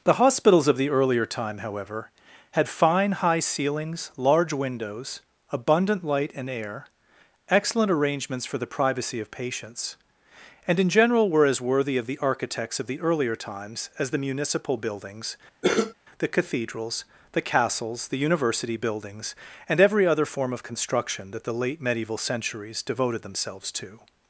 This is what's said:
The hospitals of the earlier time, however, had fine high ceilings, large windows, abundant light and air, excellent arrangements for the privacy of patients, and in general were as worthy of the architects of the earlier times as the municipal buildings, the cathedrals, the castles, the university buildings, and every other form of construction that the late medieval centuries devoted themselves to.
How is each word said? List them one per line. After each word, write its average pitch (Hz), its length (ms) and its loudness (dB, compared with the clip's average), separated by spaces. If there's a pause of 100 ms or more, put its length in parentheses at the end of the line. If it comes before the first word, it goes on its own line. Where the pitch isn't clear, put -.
The 170 100 6
hospitals 196 540 6
of 139 100 4
the 139 120 0
earlier 131 380 2
time, 107 320 -6
however, 104 500 -8 (440)
had 147 160 2
fine 185 420 4
high 170 300 2
ceilings, 156 760 -4
large 156 360 4
windows, 123 720 -6 (280)
abundant 170 540 2
light 147 320 -2
and 131 120 -8
air, 113 380 -8 (600)
excellent 202 420 2
arrangements 143 540 0
for - 140 -6
the 117 80 -2
privacy 127 520 -2
of 107 140 -8
patients, 123 640 -8 (720)
and 180 100 4
in 190 100 4
general 220 400 4
were 156 160 6
as 127 160 2
worthy 131 360 2
of 117 100 -2
the 135 120 -4
architects 127 600 -2
of 120 80 -4
the 127 140 -6
earlier 151 340 0
times 107 640 -10
as 135 120 -2
the 151 80 -2
municipal 139 580 -2
buildings, 107 600 -8 (840)
the 156 80 0
cathedrals, 117 760 -4 (300)
the 160 80 0
castles, 117 680 0
the 135 100 -4
university 131 600 0
buildings, 107 580 -6 (320)
and 165 140 4
every 202 240 6
other 156 180 4
form 131 300 -2
of 120 100 -8
construction 113 680 -4
that 113 120 -8
the 120 100 -4
late 120 280 -4
medieval 113 340 -2
centuries 113 680 -6
devoted 120 420 -2
themselves 95 480 -8
to. 104 280 -12 (300)